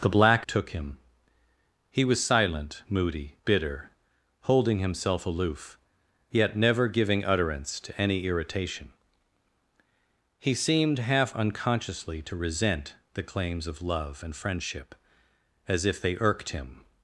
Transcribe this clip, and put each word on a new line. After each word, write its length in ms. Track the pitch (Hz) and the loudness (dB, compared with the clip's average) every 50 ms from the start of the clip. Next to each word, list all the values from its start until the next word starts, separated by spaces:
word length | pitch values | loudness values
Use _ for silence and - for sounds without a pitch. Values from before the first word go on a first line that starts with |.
The 80 | - 101 | 2 4
black 380 | 98 104 107 110 117 117 - | 6 8 8 8 6 4 2
took 240 | - - 107 95 - | -2 -2 -2 -2 -2
him. 300 | - 85 73 71 69 - _ _ _ _ _ _ _ _ _ _ _ _ _ _ _ _ _ _ | -8 -8 -8 -8 -10 -14 _ _ _ _ _ _ _ _ _ _ _ _ _ _ _ _ _ _
He 140 | _ 135 135 | _ 0 2
was 200 | 127 127 - - | 2 2 0 2
silent, 600 | - 127 113 107 90 80 76 73 76 - - - | 2 4 4 4 2 0 -4 -6 -8 -12 -16 -6
moody, 500 | - 101 95 90 85 76 76 71 71 - _ _ | -2 0 0 2 0 -2 -4 -10 -10 -14 _ _
bitter. 440 | - 104 92 78 71 69 69 - - _ _ _ _ _ _ _ _ _ _ | 2 2 2 2 -2 -6 -8 -12 -18 _ _ _ _ _ _ _ _ _ _
Holding 360 | - - 135 131 117 113 107 | 0 2 2 4 4 2 0
himself 480 | 98 95 95 87 - - 98 92 87 - | 0 0 -2 -2 -2 -2 -2 -2 -2 -2
aloof, 520 | 92 85 85 92 85 76 - - - - _ _ _ _ _ _ _ _ _ _ _ | -4 -2 -2 -2 -2 -4 -6 -12 -20 -20 _ _ _ _ _ _ _ _ _ _ _
yet 260 | - 113 107 101 - | 2 2 2 2 2
never 300 | 104 113 117 117 120 127 | 4 4 4 4 4 0
giving 400 | 110 95 117 110 98 101 98 98 | 2 2 2 2 2 2 0 2
utterance 540 | 98 98 90 87 80 76 69 71 - - - | 2 2 2 2 0 -2 -4 -6 -8 -10 -10
to 200 | - - - - | -12 -12 -4 -2
any 260 | 101 101 95 95 90 | 0 0 0 0 0
irritation, 640 | 92 87 85 78 - - 101 92 85 - - 73 71 _ _ _ _ _ _ _ _ _ _ _ _ _ _ _ _ _ _ _ _ _ _ _ _ _ _ _ _ _ | -2 -2 -2 -4 -4 -4 -4 -4 -4 -8 -10 -14 -16 _ _ _ _ _ _ _ _ _ _ _ _ _ _ _ _ _ _ _ _ _ _ _ _ _ _ _ _ _
he 160 | _ - 139 123 | _ -2 -2 0
seemed 460 | - - - 160 160 156 151 147 123 | 0 0 0 2 2 2 2 2 0
half 340 | 117 117 139 135 135 - - | 0 0 2 2 2 0 0
unconsciously 880 | 113 107 107 101 - - 123 120 113 - - 90 - - - 80 80 | 0 0 0 -2 0 0 0 0 0 -2 -6 -10 -8 -8 -8 -8 -8
to 140 | 78 - - | -8 -8 -6
resent 580 | 87 85 85 80 80 113 107 90 73 73 - - _ _ _ _ | -2 -2 -2 0 2 2 2 2 0 -4 -12 -16 _ _ _ _
the 100 | - 92 | -10 -10
claims 420 | - - 98 90 87 85 85 78 | -6 -4 -4 -4 -2 -4 -4 -6
of 160 | 85 78 - | -8 -8 -6
love 420 | 87 87 85 80 76 73 71 - | -4 -4 -2 -2 -4 -6 -10 -10
and 140 | 85 85 78 | -10 -10 -10
friendship, 580 | - - 104 92 87 - - - - 71 _ - _ _ _ _ _ _ _ _ _ _ _ _ _ _ | -6 -6 -4 -4 -4 -6 -6 -8 -10 -12 _ -20 _ _ _ _ _ _ _ _ _ _ _ _ _ _
as 200 | - 98 87 87 | -2 0 2 2
if 120 | 101 90 - | 0 0 0
they 200 | - 90 90 - | -2 -2 -2 2
irked 300 | 113 107 101 - - - | 2 2 2 0 -6 -8
him. 340 | - 80 65 65 65 - - _ _ _ | -8 -8 -8 -10 -14 -18 -20 _ _ _